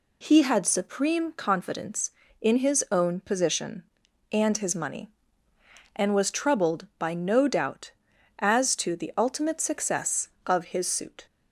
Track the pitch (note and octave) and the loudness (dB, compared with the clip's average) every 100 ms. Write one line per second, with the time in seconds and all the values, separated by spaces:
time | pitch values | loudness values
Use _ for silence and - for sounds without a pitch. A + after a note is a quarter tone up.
0 | _ _ - D#4 B3+ A3 F3 - F#3 - | _ _ 6 6 6 2 2 -2 -4 -4
1 | D4 E4 E4 - - F#3 - - - - | 0 0 -2 -6 0 0 0 -8 -6 -6
2 | - _ _ _ A3 A#3+ C#4 C#4+ - F#3 | -8 _ _ _ 2 4 2 0 2 2
3 | F3 F3+ - F#3+ E3 - D3+ F3 - _ | 2 0 -4 0 2 0 -6 -12 -18 _
4 | _ _ _ G#3+ G#3+ G#3 F#3+ E3+ C#3+ - | _ _ _ 0 0 0 -4 -4 -6 -8
5 | - _ _ _ _ _ _ - _ - | -16 _ _ _ _ _ _ -20 _ -4
6 | G3+ G3+ G3 - D4 C4 E3 E3 - _ | 2 2 0 -2 0 2 2 0 -10 _
7 | E3 F3 F3+ A#3 C#4 F3 C3+ - - _ | -6 -4 2 2 4 0 -2 -6 -20 _
8 | _ _ _ - G3+ A#3 C4 - F#3 E3+ | _ _ _ -2 2 2 2 -2 -4 -4
9 | D#3+ - A#3+ - D#4 D#4+ - D4+ - D3+ | -4 0 -2 0 -4 -2 -4 -4 -2 -4
10 | - - - _ - F3+ F3 F#3 F3+ - | -2 -6 -6 _ 0 0 0 -4 -2 -4
11 | - - - _ _ | -8 -16 -20 _ _